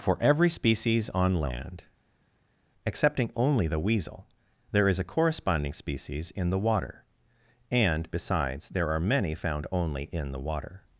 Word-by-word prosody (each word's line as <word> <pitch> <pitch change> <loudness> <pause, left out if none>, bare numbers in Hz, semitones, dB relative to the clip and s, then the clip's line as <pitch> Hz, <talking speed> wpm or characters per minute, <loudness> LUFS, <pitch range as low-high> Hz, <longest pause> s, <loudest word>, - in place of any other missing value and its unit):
For - - +1
every 160 +4 +5
species 115 -5 +2
on 95 0 +2
land, 65 -6 -5 1.0
excepting 145 -6 +2
only 120 - +3
the 80 0 -1
weasel, 100 -2 -1 0.5
there 100 -1 +4
is 95 -1 +3
a 90 - -1
corresponding 95 - +1
species 70 +4 -4
in 90 -3 -3
the 95 - +1
water, 110 +3 -1 0.7
and, 85 -10 +2
besides, 70 +3 -2
there 85 -4 -1
are 80 0 0
many 95 - +1
found 75 -2 -4
only 80 -7 -2
in 75 -5 -5
the 65 - -7
water. 80 +6 -7
90 Hz, 145 wpm, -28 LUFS, 75-115 Hz, 1.0 s, every